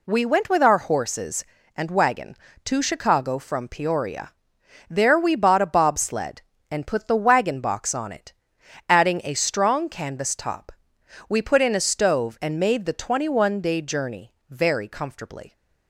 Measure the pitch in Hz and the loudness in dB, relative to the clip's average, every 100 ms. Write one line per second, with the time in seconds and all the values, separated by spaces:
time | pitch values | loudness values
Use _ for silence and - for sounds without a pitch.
0 | - 226 233 330 427 359 254 202 - 147 | 0 0 2 0 2 4 6 4 2 -2
1 | 117 - 85 - - _ _ - 165 185 | 0 -6 -6 -8 -12 _ _ -8 -2 2
2 | 151 120 - - - _ - 269 277 339 | 2 0 -12 -18 -20 _ -4 -2 -2 -2
3 | 233 156 131 135 - 135 123 - 151 160 | 2 2 2 -6 -4 -8 -6 -6 -4 -2
4 | 107 73 - _ _ _ _ - _ 170 | -4 -8 -14 _ _ _ _ -20 _ 2
5 | 226 320 339 294 190 190 185 170 156 147 | 4 4 2 2 4 4 4 4 4 2
6 | - 113 80 - _ _ _ 151 143 214 | -6 -6 -8 -12 _ _ _ -10 -6 -6
7 | - 226 214 254 190 135 123 101 - 127 | -2 0 4 4 2 -4 -4 -4 -6 -6
8 | 110 87 - _ _ _ _ - - 175 | -8 -12 -18 _ _ _ _ -18 4 6
9 | 175 175 - 139 - - 202 277 330 - | 6 0 -6 -4 -4 0 0 0 -4 -8
10 | 143 135 135 - 123 - - - _ _ | -8 -6 -6 -6 -8 -10 -14 -20 _ _
11 | _ - - 220 220 269 262 202 - - | _ -20 -2 -2 4 4 4 0 -2 0
12 | 202 147 117 - 156 156 190 240 170 - | 2 2 -2 -6 -6 0 0 0 -4 -8
13 | - 254 311 254 202 202 175 165 147 151 | -4 -2 0 0 0 0 -2 -4 -4 -4
14 | 131 104 110 _ _ 131 170 131 104 - | -4 -8 -16 _ _ -2 0 0 -6 -10
15 | 139 - 110 - - _ _ _ | -10 -10 -16 -14 -18 _ _ _